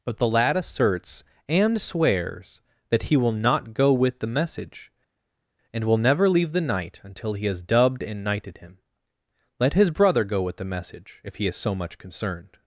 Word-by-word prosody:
But 120 -3 -6
the 120 - +2
lad 115 +9 +3
asserts 100 - -2 0.2
and 210 +8 +2
swears 160 - -2 0.3
that 115 - +1
he 150 - +2
will 120 -3 +2
not 115 +1 0
go 135 +4 +4
with 125 0 +1
the 110 - -4
message, 145 +8 -5 0.8
and 115 -1 -4
will 110 0 +4
never 140 - +4
leave 170 -3 +2
the 180 - +1
knight 95 - -4
until 100 +2 -7
he 105 +1 -4
has 90 -3 -3
dubbed 125 +6 +3
and 105 -2 -8
knighted 105 -2 -4
him; 90 +2 -21 0.8
let 130 +4 +2
his 195 -1 +5
brother 185 - +4
go 100 -1 -2
with 90 -1 -5
the 95 - -7
message, 90 -2 -10
if - - -13
he - - -1
is - - -3
so 100 - -1
much 90 -3 -8
concerned. 90 -2 -7
115 Hz, 190 wpm, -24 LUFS, 100-140 Hz, 0.8 s, his